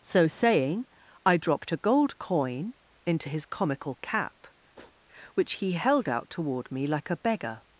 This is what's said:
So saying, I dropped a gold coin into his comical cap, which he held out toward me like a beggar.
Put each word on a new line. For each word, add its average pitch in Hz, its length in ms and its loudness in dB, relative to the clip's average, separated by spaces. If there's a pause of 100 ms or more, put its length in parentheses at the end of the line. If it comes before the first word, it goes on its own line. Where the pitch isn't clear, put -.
So 175 240 4
saying, 180 600 2 (380)
I 180 100 6
dropped 156 380 0
a 156 40 -2
gold 277 420 2
coin 147 540 -2 (320)
into 165 220 0
his 147 180 -6
comical 143 560 -4
cap, - 460 -6 (880)
which - 300 -2
he 185 80 0
held 226 380 2
out 120 200 -2
toward 135 400 -4
me 135 160 -4
like 147 240 -2
a 175 60 0
beggar. 117 460 -4 (180)